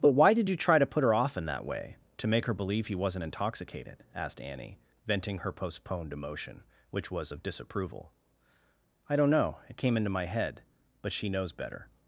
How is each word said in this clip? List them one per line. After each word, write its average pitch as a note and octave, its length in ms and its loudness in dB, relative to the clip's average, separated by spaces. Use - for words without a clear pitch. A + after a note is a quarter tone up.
"But D3 100 8
why D3+ 220 8
did G#3+ 160 2
you F#3+ 80 2
try E3 220 4
to C#3 80 6
put C#3 180 0
her A2+ 100 6
off B2 220 2
in E2+ 100 -2
that C#2 200 -4
way A1+ 320 -6
to - 80 -4
make A2+ 200 2
her A2+ 80 -2
believe G2+ 320 -2
he G2+ 100 -4
wasn't F#2 280 -2
intoxicated?" - 800 -8
asked D#2 260 -6
Annie, B1+ 400 -12
venting G2+ 340 -2
her G2 120 -4
postponed E2+ 600 -6
emotion, D2 520 -10
which G2 220 -6
was E2+ 200 -4
of D2 120 -10
disapproval. - 720 -6
"I D3 80 2
don't C#3+ 140 6
know. A#2 280 2
It - 80 -16
came B2 200 2
into G#2+ 120 2
my F#2 180 0
head. F2+ 360 -4
But G2 100 -4
she G#2+ 160 -4
knows F#2+ 240 -2
better." G#1 360 -10